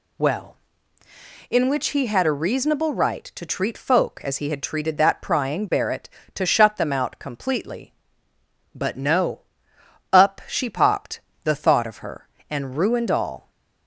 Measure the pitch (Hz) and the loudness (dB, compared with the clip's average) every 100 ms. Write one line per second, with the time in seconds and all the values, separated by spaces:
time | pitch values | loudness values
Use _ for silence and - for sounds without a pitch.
0 | _ _ 147 110 90 _ _ _ _ _ | _ _ 0 0 -8 _ _ _ _ _
1 | _ - - - - 247 254 285 - 285 | _ -20 -20 -20 -2 0 2 0 -2 -2
2 | 240 208 165 143 165 262 277 294 320 208 | 0 2 0 0 -2 0 0 0 -2 0
3 | 131 98 - - 165 - 208 - - 247 | -2 -2 -12 -14 -10 -4 -4 -6 2 2
4 | 110 - - 135 147 143 - 151 156 151 | 2 -4 -8 -6 -4 -6 -6 -4 -4 2
5 | 160 - - 165 135 160 208 139 113 143 | 2 2 -2 -2 0 -4 -2 -2 0 -4
6 | - - - - 185 - 214 - 151 139 | -8 -20 -20 -6 -4 4 4 4 -2 0
7 | 127 - 135 117 - 262 - 101 110 _ | -2 -6 -12 -8 -4 -4 -4 -14 -14 _
8 | _ _ _ _ _ _ _ 127 135 - | _ _ _ _ _ _ _ -6 -6 -2
9 | 139 170 165 110 _ _ _ _ _ _ | 0 2 0 -4 _ _ _ _ _ _
10 | _ 190 196 - - - 254 - 139 98 | _ 6 6 2 -8 -6 -6 2 2 2
11 | - - _ _ - 147 160 135 113 - | -6 -18 _ _ -2 2 4 4 2 -8
12 | 95 - _ _ _ 147 135 131 202 240 | -12 -12 _ _ _ -6 -4 -2 0 0
13 | 233 135 87 65 _ _ _ _ | 0 0 -2 -6 _ _ _ _